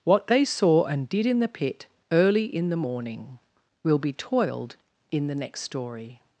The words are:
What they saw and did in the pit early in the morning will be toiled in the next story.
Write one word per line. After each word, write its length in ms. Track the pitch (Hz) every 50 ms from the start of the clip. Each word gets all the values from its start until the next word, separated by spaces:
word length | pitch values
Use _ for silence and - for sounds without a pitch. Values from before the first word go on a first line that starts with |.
| _
What 240 | 165 185 202 -
they 180 | - 233 269 285
saw 400 | - - - 208 175 156 160 -
and 220 | - 151 139 131
did 180 | - - 202 220
in 140 | 247 247 240
the 80 | 233
pit 380 | 226 - - 151 131 - _ - _ _ _ _ _
early 340 | 165 165 180 196 202 220 220
in 240 | - - 165 175 175
the 60 | 170
morning 640 | 170 156 123 123 120 120 117 113 - 113 127 131 - _ _ _ _ _ _ _ _ -
will 160 | 165 151 147
be 140 | 147 147 131
toiled 640 | - - - 254 254 214 143 120 123 120 117 - _ _ _ _ _ _ _
in 160 | - 147 143
the 80 | 143 143
next 260 | 143 135 120 - -
story. 600 | - - - 135 123 120 120 113 113 113 127 120 _ _ _ _